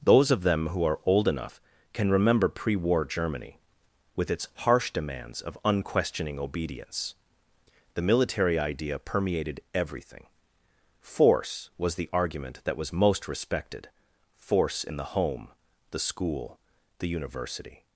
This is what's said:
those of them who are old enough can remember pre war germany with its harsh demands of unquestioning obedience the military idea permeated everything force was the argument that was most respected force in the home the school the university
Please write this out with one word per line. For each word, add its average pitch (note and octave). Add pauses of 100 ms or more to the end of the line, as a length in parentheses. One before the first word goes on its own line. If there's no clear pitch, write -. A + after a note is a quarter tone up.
those C3
of G#2+
them D#2+
who E2+
are D#2
old G2+
enough C2 (320)
can G2+
remember G2+
pre -
war E2+
germany D2+ (560)
with F2+
its E2
harsh A#2+
demands C2
of -
unquestioning F2+
obedience C#2+ (800)
the -
military G2
idea D2+
permeated D#2+ (140)
everything D2+ (760)
force -
was F2
the E2+
argument D#2
that C#2
was D#2
most F#2+
respected - (500)
force -
in D2
the C#2+
home C#2 (420)
the -
school C#2+ (400)
the F2+
university C2+ (120)